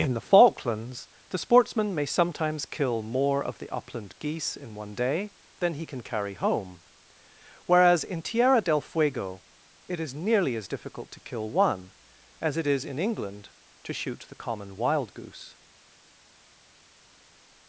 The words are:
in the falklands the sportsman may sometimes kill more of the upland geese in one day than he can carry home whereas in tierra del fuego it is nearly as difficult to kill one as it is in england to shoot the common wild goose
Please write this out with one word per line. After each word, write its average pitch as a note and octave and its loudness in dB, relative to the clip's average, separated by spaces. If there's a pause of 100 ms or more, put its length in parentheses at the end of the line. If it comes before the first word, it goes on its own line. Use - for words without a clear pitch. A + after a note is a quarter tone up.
in B2 -2
the - -6
falklands B2+ 4 (220)
the F#3+ -6
sportsman G#3+ 2
may D3 -2
sometimes D#3+ 0
kill B2 -2
more C#3 0
of - -6
the - -10
upland A2+ -8
geese D3+ -6
in A#2+ -12
one G#2 -10
day D3 -2 (280)
than E3+ 0
he D3+ -6
can C3 -8
carry G#2 -4
home G2+ -2 (840)
whereas F3+ 6
in E3+ -6
tierra A#3+ 4
del D3+ 2
fuego B2 0 (460)
it F3 -4
is C#3+ -6
nearly E3+ 2
as G#2+ -8
difficult - -8
to - -16
kill A2 -6
one A#2+ 0 (480)
as D3 -2
it D#3 -2
is C#3 2
in C3 -6
england A#2+ -4 (340)
to - -8
shoot - -6
the - -16
common G2+ -8
wild B2+ 0
goose - -16 (2000)